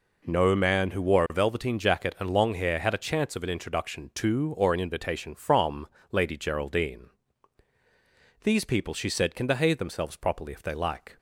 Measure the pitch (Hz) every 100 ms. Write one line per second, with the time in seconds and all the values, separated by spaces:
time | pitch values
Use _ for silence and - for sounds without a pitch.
0 | _ _ - 85 92 98 92 95 92 98
1 | 90 95 85 95 107 113 127 113 104 87
2 | 90 - 95 98 110 90 90 82 107 101
3 | - 156 143 - 87 85 - 82 - -
4 | 69 - 110 120 156 151 95 87 92 82
5 | - 82 - 73 - 139 78 73 76 _
6 | _ 98 85 76 - 76 71 85 76 62
7 | - _ _ _ _ _ _ _ _ _
8 | _ _ _ _ - 220 - 110 - -
9 | 98 - 90 - 127 127 160 156 87 -
10 | 80 - 92 - 76 71 - 76 85 71
11 | - -